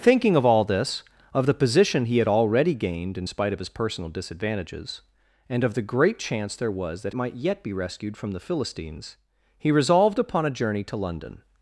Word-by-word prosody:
Thinking 240 -6 +6
of 135 -4 +5
all 110 -2 +6
this, - - -1 0.3
of 135 -1 +1
the 145 - +4
position 150 - +4
he 120 +1 +1
had 115 -2 +3
already 115 - +4
gained 95 - -5
in 90 - -6
spite 100 +2 -2
of 100 - -5
his 90 - -7
personal 105 -6 -5
disadvantages, 95 +2 -7 0.5
and 120 -1 -1
of 125 -5 +1
the 125 - -2
great 130 - +2
chance 105 -4 -4
there 115 -2 -3
was 90 -3 -6
that 100 +5 -7
might 125 -1 -4
yet 190 +10 -2
be 105 - -7
rescued 95 +3 -6
from 105 -1 -7
the 90 - -7
Philistines, 85 - -7 0.4
he 155 - -1
resolved 175 +8 +5
upon 185 -10 0
a 150 - 0
journey 110 -5 -2
to 105 - -9
London. 90 -6 -7
110 Hz, 200 wpm, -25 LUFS, 95-145 Hz, 0.5 s, Thinking